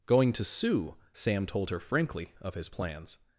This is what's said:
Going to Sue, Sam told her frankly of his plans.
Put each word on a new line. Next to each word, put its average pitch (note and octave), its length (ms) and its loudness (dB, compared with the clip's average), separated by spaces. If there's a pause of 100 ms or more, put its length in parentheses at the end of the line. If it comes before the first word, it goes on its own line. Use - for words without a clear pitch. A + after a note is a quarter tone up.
Going B2+ 260 6
to G#2 100 -2
Sue, A2 520 0 (180)
Sam G2 320 0
told G2 240 -2
her F2 100 -4
frankly B2+ 640 -2
of F#2+ 140 -8
his E2+ 140 -8
plans. E2 520 -8 (180)